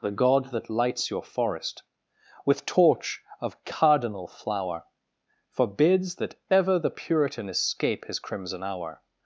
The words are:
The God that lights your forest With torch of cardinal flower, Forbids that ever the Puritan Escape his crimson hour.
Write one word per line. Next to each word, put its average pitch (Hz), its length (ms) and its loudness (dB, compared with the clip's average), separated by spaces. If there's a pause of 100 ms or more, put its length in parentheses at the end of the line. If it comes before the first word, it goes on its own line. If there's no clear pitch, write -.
The 104 100 -2
God 123 400 2
that 117 180 -4
lights 120 400 -2
your 92 140 -4
forest - 600 -4 (640)
With 139 200 2
torch - 580 2 (160)
of - 260 -8
cardinal 120 600 2
flower, 92 560 -4 (680)
Forbids 170 680 2
that - 200 -4 (140)
ever 185 300 4
the 147 100 0
Puritan 139 600 -2
Escape - 560 -2
his - 140 -8
crimson 92 440 -6
hour. 90 380 -6 (240)